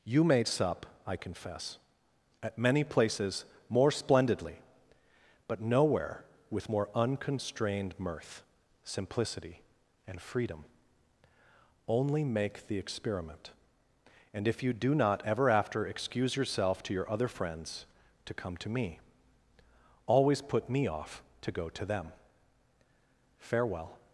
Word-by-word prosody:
You 140 +9 +5
may 135 -8 +7
sup, - - 0 0.2
I - - -3
confess, - - -9 0.6
at - - -7
many 125 +6 +5
places 110 - +1 0.2
more 130 +6 +7
splendidly; 135 -5 +3 0.9
but - - -4
nowhere 130 +7 +3 0.2
with 110 - -5
more 105 -2 +1
unconstrained 115 - -1
mirth, 85 -6 -8 0.4
simplicity, - - -4 0.5
and 90 -2 -12
freedom: 115 -12 -4 1.2
only 140 +7 +2
make 105 -7 -2
the 105 - -2
experiment, 90 -4 -6 0.8
and 105 +2 -2
if 115 +3 0
you 125 - +3
do 125 +5 +1
not 100 -9 +4
ever 120 +5 +4
after 105 -2 +3
excuse 125 +1 -2
yourself 95 -8 +1
to - - -4
your 95 +2 -2
other 125 +4 +1
friends, 80 -8 -7 0.4
to - - -9
come 90 -2 -8
to 85 +5 -8
me, 110 -8 -3 1.0
always 135 +1 +6
put 125 -4 -1
me 135 +1 +2
off 75 -7 -7 0.2
to - - -4
go 85 - -5
to - - -8
them. 95 -7 -4 1.2
Farewell. 115 -9 -2
115 Hz, 120 wpm, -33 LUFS, 95-130 Hz, 1.2 s, may